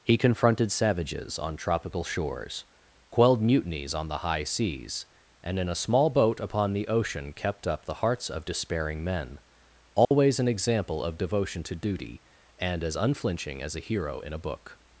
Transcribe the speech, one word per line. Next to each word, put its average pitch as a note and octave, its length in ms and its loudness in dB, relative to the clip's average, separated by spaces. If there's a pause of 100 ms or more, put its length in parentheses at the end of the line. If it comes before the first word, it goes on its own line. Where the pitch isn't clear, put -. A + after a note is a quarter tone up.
He A#2 140 6
confronted A#2 540 4
savages F2 680 0
on D#2 200 -4
tropical E2+ 460 -2
shores, C2+ 640 -6 (460)
quelled A#2+ 300 6
mutinies E2 520 2
on D#2 140 -2
the D2+ 120 -4
high D#2+ 240 -2
seas, C#2+ 640 -4 (380)
and F#2 160 -2
in F2+ 100 0
a F2 60 -2
small C3 340 2
boat A#2+ 300 4
upon G#2 340 0
the G2+ 140 -2
ocean F#2 460 -2
kept - 340 -4
up D#2 180 -4
the D#2 100 -6
hearts A#2+ 340 -2
of D#2+ 160 -6
despairing D#2+ 580 -4
men D#2 360 -4 (540)
always C#3 460 6
an B2 80 2
example G2+ 560 0
of E2 140 -4
devotion F#2 460 -2
to F2 120 -6
duty, E2 480 -4 (340)
and F2+ 240 -2
as D#2+ 140 -4
unflinching F2 680 -2
as C#2+ 140 -8
a D#2 40 -4
hero D2+ 420 -4
in D2+ 100 -10
a D#2 60 -6
book. - 420 -8 (220)